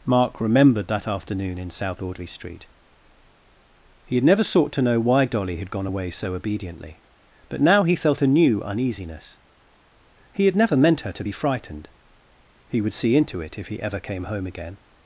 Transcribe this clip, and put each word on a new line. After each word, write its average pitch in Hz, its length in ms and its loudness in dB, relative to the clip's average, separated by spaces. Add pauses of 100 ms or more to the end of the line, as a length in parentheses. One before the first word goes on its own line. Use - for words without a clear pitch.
Mark 127 360 2
remembered 113 460 6
that 107 200 -2
afternoon 95 500 -4
in 90 120 -8
South 92 320 -6
Audley 90 240 -8
Street. 82 420 -14 (1400)
He - 120 -4
had 123 80 2
never 196 200 6
sought 160 300 2
to 143 80 0
know 120 180 2
why 123 260 4
Dolly 98 320 -2
had 92 140 -8
gone 98 160 -4
away 95 240 -4
so 92 260 -6
obediently, 87 680 -8 (480)
but - 120 -4
now 190 220 4
he 170 120 2
felt 147 260 0
a 139 60 4
new 135 360 4
uneasiness; 98 760 -6 (960)
he 196 120 0
had 185 100 4
never 208 220 2
meant 151 240 4
her 98 100 -6
to - 140 -8
be 104 100 -4
frightened; 107 560 -6 (800)
he 113 140 0
would 104 100 -2
see 117 240 2
into 151 240 0
it 78 180 -10
if 101 100 -10
he 107 120 -8
ever 101 180 -6
came 95 260 -8
home 98 220 -6
again. 87 300 -12 (300)